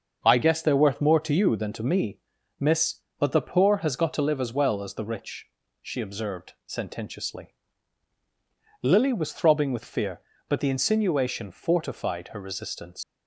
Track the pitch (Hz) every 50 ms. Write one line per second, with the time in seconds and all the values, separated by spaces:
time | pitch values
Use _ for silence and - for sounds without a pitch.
0 | _ _ _ _ - 113 123 127 113 160 160 - - 156 143 139 147 143 131 -
1 | 147 147 160 156 - - 147 175 208 170 113 101 107 107 101 - 110 131 175 196
2 | 139 104 101 _ _ _ _ _ _ _ _ _ 139 147 165 - - - - _
3 | _ _ _ _ 147 135 - 156 147 - - 180 190 202 208 175 165 151 127 -
4 | 170 156 - - 143 147 151 131 131 110 113 139 143 131 107 98 101 98 - -
5 | 107 104 113 104 _ - - - - _ _ _ _ _ _ _ _ - - 127
6 | 110 98 98 98 110 104 95 90 - - - _ _ - - - 104 92 - -
7 | 107 104 - 101 - - - 92 87 _ _ _ _ _ _ _ _ _ _ _
8 | _ _ _ _ _ _ _ _ _ _ _ _ _ _ _ _ - 131 160 214
9 | 254 277 254 185 160 - - - - 165 151 143 147 139 127 117 - - - 127
10 | 107 98 87 - _ _ _ _ _ _ 147 135 - 139 135 127 - - 214 220
11 | 214 190 151 139 131 123 - - 110 98 - - - - 170 170 - - 117 -
12 | - 98 90 87 90 - - 107 92 98 95 - 104 - - - 87 87 85 -
13 | - _ _ _ _